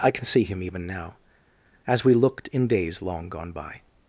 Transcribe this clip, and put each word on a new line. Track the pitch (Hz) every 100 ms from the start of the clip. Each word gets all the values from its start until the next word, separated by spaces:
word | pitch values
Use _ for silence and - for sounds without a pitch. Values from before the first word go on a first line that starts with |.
I | 127
can | -
see | - 131
him | 92 92
even | 92 90 87
now, | 92 85 - _ _ _ _ _ _ -
as | 123
we | 131
looked | 120 127 - -
in | 131 123
days | 110 85 85
long | 92 85 85
gone | 82 85
by. | 82 76 - _ _